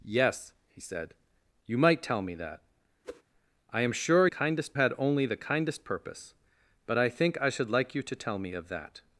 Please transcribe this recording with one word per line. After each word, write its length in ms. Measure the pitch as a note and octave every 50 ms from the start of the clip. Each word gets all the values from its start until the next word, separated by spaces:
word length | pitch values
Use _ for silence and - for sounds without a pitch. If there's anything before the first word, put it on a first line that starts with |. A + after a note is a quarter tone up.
| -
Yes,' 500 | G2 G#2+ A#2+ C3 A#2 - - - - _ _ _
he 160 | _ _ -
said,' 320 | - - F#2 E2+ E2 D#2+ - _ _ _ _ _ _ _ _ _ _
you 100 | - A2+
might 240 | B2 D3+ E3+ E3 -
tell 220 | - - B2+ G#2 F#2+
me 100 | F#2 F2
that. 300 | E2 E2+ D#2 D#2 - _ _ _ _ _ _ _ _ _ - - - _ _ _ _ _ _ _ _ _ _
I 120 | - A2+
am 100 | A#2+ A#2+
sure 340 | A2+ - - - E3 F3+ F#3
kindest 480 | F3+ - - - D#3 D#3+ D#3 - - _
had 200 | C#3 C3+ B2 - -
only 260 | C3+ C#3 C#3+ C#3+ C3+
the 120 | A#2 A2
kindest 480 | - - - C#3+ D#3 D#3+ D#3 - - _
purpose, 500 | - G2+ - _ - - - - - _ _ _ _ _ _ _ _ _ _ _ -
but 100 | A2+ A#2
I 100 | B2 A#2+
think 320 | - - E3 E3+ E3 -
I 100 | D3 C3+
should 200 | - - C3 G#2+
like 240 | A2+ B2+ C3 - -
you 80 | C#3+
to 140 | C3 - C3+
tell 240 | - - A#2+ G#2 G2
me 120 | F#2+ F2+ F2+
of 140 | F2+ E2 F2
that.' 320 | F#2 E2 D2+ - _ - _ _ _